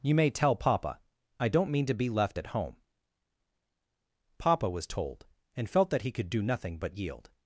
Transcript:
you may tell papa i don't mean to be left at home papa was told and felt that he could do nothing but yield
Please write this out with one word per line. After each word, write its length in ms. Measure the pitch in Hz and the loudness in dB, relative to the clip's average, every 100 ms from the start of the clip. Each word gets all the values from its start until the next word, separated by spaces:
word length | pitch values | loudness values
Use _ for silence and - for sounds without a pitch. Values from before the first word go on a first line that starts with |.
you 120 | 135 | 4
may 160 | 156 151 | 4 4
tell 240 | - 147 | 4 2
papa 440 | 120 139 104 73 62 _ _ _ _ | 4 2 2 -2 -10 _ _ _ _
i 80 | 120 | 2
don't 220 | 156 190 | 2 2
mean 140 | 143 135 | 0 0
to 80 | |
be 140 | 110 123 | 0 0
left 300 | 104 101 87 | 0 0 -2
at 120 | - | -6
home 280 | 117 76 57 _ _ _ _ _ _ _ _ _ _ _ _ _ _ _ _ | -4 -6 -10 _ _ _ _ _ _ _ _ _ _ _ _ _ _ _ _
papa 320 | 170 165 98 | 2 2 2
was 180 | 87 - | -2 -6
told 380 | - 73 - - _ _ | -6 -6 -8 -20 _ _
and 160 | - 110 | -8 -2
felt 180 | 185 190 | 2 2
that 140 | 139 | 0
he 100 | 127 | -2
could 160 | 120 90 | -6 -2
do 140 | 113 | -2
nothing 340 | 104 123 90 82 | 0 -2 -4 -6
but 220 | 90 95 | -8 -6
yield 320 | 90 62 - _ | -8 -8 -16 _